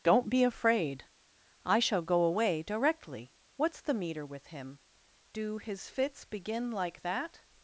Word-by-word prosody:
Don't 230 +7 +6
be 255 +2 +5
afraid; 230 - +2 0.6
I 215 +5 +4
shall 220 -6 +3
go 175 +1 +3
away 170 -1 +2
directly." 210 - -1 0.2
"What's 315 +3 -1
the 290 - 0
meter 165 - -4
with 140 0 -13
him? 140 -3 -12 0.5
Do 215 0 -4
his 205 -2 -8
fits 270 +1 -2
begin 220 +4 -4
like 180 -5 -4
that?" 185 - -4
210 Hz, 150 wpm, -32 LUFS, 165-235 Hz, 0.6 s, Don't